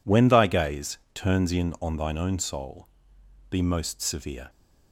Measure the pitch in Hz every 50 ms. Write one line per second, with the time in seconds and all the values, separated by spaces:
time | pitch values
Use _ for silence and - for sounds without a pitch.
0 | _ - 98 117 123 127 123 117 110 90 92 90 80 73 73 71 71 - - _
1 | _ _ _ - - 95 95 95 92 82 87 90 87 85 - - 85 82 80 78
2 | 78 78 78 78 87 95 95 87 - - - 69 67 65 - - - _ _ _
3 | _ _ _ - - - - - - - - 92 90 90 87 82 80 - - -
4 | - - - 76 - 76 69 62 65 - _ _ _ _ _ _ _ _